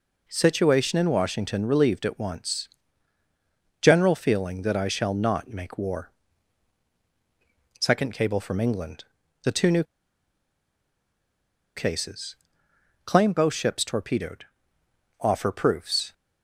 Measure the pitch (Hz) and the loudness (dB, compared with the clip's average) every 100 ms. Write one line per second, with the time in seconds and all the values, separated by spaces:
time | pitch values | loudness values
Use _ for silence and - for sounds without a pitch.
0 | _ _ _ - 165 - 160 135 - 165 | _ _ _ 2 2 4 2 2 2 0
1 | 175 113 92 - 98 101 110 147 143 92 | 2 2 0 -2 -4 -4 0 2 2 2
2 | 107 - 104 85 - - - _ _ _ | -4 -4 -8 -8 -8 -8 -10 _ _ _
3 | _ _ _ _ _ _ _ _ - 165 | _ _ _ _ _ _ _ _ 6 8
4 | 185 156 - 104 90 92 101 101 98 - | 4 2 0 0 -2 -4 -2 0 -2 -2
5 | 104 101 113 98 - 104 90 - 98 85 | -2 0 0 0 -4 -12 -10 -6 -4 -6
6 | - _ _ _ _ _ _ _ _ _ | -10 _ _ _ _ _ _ _ _ _
7 | _ _ _ _ _ _ _ _ - 120 | _ _ _ _ _ _ _ _ 0 2
8 | 131 - 110 101 - 98 117 101 80 80 | 0 0 0 0 -2 -2 -2 -2 -8 -12
9 | - _ _ _ - - 180 170 160 _ | -20 _ _ _ -4 2 2 2 -2 _
10 | _ _ _ _ _ _ _ _ _ _ | _ _ _ _ _ _ _ _ _ _
11 | _ _ _ _ _ _ _ - 107 80 | _ _ _ _ _ _ _ -4 -4 -4
12 | - - - - _ _ _ _ _ _ | -8 -12 -16 -18 _ _ _ _ _ _
13 | - 175 214 165 156 - 117 - - 113 | 2 4 4 2 0 0 -2 -2 -4 -4
14 | - 117 82 - - _ _ _ _ _ | -2 -4 -4 -12 -20 _ _ _ _ _
15 | _ _ 110 95 101 - 143 80 - - | _ _ -2 0 -2 2 0 0 -4 -6
16 | - _ _ _ | -6 _ _ _